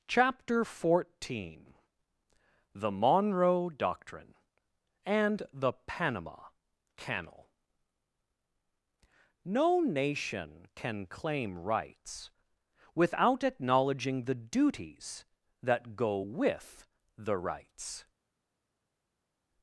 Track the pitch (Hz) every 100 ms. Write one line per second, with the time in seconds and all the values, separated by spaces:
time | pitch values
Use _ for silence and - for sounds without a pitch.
0 | - - 254 262 - 233 220 - 165 175
1 | - _ - 120 87 78 69 67 _ _
2 | _ _ _ _ _ _ _ 101 104 98
3 | 117 180 208 185 180 180 175 139 98 87
4 | - 82 - _ _ _ _ _ _ _
5 | 196 214 208 208 - 139 131 - - -
6 | 165 107 80 - - _ _ _ _ -
7 | - 104 80 - _ _ _ _ _ _
8 | _ _ _ _ _ _ _ _ _ _
9 | _ _ _ _ 170 226 330 359 302 143
10 | 143 143 - 104 78 78 95 - 127 107
11 | 95 - 160 147 110 87 90 110 73 -
12 | - - - _ _ _ _ _ - -
13 | 170 - 202 262 269 262 123 131 139 139
14 | 127 131 120 127 113 247 294 - 92 -
15 | - - - _ _ _ 123 120 120 101
16 | 113 101 98 143 269 80 - - - _
17 | _ - 107 98 87 73 - - - -
18 | - _ _ _ _ _ _ _ _ _
19 | _ _ _ _ _ _